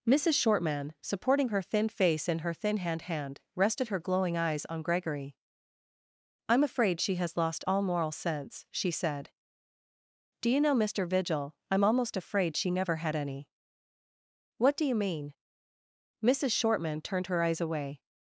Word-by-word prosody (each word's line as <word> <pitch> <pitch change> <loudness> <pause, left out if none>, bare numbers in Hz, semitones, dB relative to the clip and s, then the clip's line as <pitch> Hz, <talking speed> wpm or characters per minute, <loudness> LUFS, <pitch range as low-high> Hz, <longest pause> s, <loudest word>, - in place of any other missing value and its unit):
Missus 285 +6 +4
Shortman, 160 - +2
supporting 260 - +1
her 200 -2 0
thin 210 +4 0
face 180 -8 +1
in 165 -1 0
her 170 +1 -3
thin 210 +3 -1
hand 170 -4 -3
hand, 145 -5 -5
rested 215 +6 +2
her 190 -3 -1
glowing 185 0 0
eyes 160 -3 -1
on 165 -1 -6
Gregory. 155 -5 -2 1.1
"I'm 245 +5 +6
afraid 230 - +1
she 190 - +1
has 175 -2 -3
lost 165 -1 0
all 195 +1 +2
moral 170 -4 0
sense," 150 -4 -5
she 180 -3 -1
said. 150 -5 -3 1.1
"Do 235 - +2
you 275 +3 +4
know, 295 -2 +4
Mister 215 -4 +1
Vigil, 170 -5 -1
I'm 195 +1 +3
almost 230 +1 +3
afraid 185 -3 -1
she 180 - +1
never 180 -2 0
had 155 -1 -2
any!" 140 -1 -5 1.1
"What 275 +4 +4
do 310 - 0
you 260 -4 +1
mean?" 160 -9 -2 0.9
Missus 260 +1 +3
Shortman 165 -9 +1
turned 185 -2 -3
her 175 -2 +1
eyes 165 0 +1
away. 150 -4 -4
180 Hz, 160 wpm, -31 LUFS, 160-215 Hz, 1.1 s, I'm